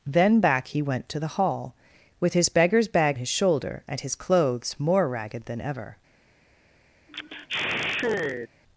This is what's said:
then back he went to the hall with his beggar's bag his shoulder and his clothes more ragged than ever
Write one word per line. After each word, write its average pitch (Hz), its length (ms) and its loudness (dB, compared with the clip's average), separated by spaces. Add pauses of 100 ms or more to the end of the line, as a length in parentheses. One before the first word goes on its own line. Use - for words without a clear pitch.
then 185 340 6
back 143 300 2
he 147 120 -2
went 139 280 -4
to 151 100 -8
the 151 180 -6
hall 131 380 -2 (440)
with 175 140 0
his 175 160 2
beggar's 190 380 4
bag 147 320 2
his 123 120 -6
shoulder - 580 0
and - 140 -8
his 135 160 -8
clothes 139 640 0
more 170 300 2
ragged 113 380 -8
than 117 120 -6
ever 110 380 -8 (2750)